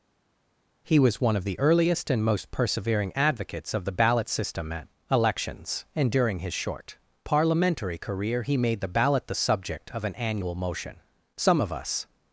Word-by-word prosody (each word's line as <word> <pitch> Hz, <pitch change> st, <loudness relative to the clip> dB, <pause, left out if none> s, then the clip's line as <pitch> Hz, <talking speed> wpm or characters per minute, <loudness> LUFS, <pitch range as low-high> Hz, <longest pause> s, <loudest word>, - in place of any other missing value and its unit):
He 155 Hz, -2 st, +5 dB
was 125 Hz, -6 st, +4 dB
one 115 Hz, -4 st, +3 dB
of 100 Hz, -, -3 dB
the 95 Hz, -, -3 dB
earliest 170 Hz, +1 st, +3 dB
and 110 Hz, -4 st, +1 dB
most 110 Hz, -3 st, 0 dB
persevering 105 Hz, -3 st, 0 dB
advocates 115 Hz, -, -1 dB
of 105 Hz, -5 st, -3 dB
the 95 Hz, -2 st, -5 dB
ballot 115 Hz, 0 st, +4 dB
system 80 Hz, -1 st, -3 dB
at 80 Hz, -1 st, -7 dB, 0.2 s
elections, -, -, 0 dB
and 135 Hz, -7 st, +2 dB
during 115 Hz, -8 st, +2 dB
his 95 Hz, -1 st, -6 dB
short -, -, -5 dB, 0.3 s
Parliamentary 160 Hz, -, +2 dB
career 105 Hz, +7 st, -3 dB
he 140 Hz, +2 st, 0 dB
made 115 Hz, -3 st, 0 dB
the 95 Hz, -2 st, -5 dB
ballot 140 Hz, -2 st, +2 dB
the -, -, -4 dB
subject 95 Hz, +2 st, -1 dB
of 115 Hz, -2 st, -5 dB
an 105 Hz, -, -2 dB
annual 105 Hz, -7 st, -3 dB
motion. 90 Hz, -1 st, -6 dB, 0.4 s
Some -, -, +4 dB
of -, -, -3 dB
us -, -, -3 dB
110 Hz, 170 wpm, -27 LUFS, 95-135 Hz, 0.4 s, He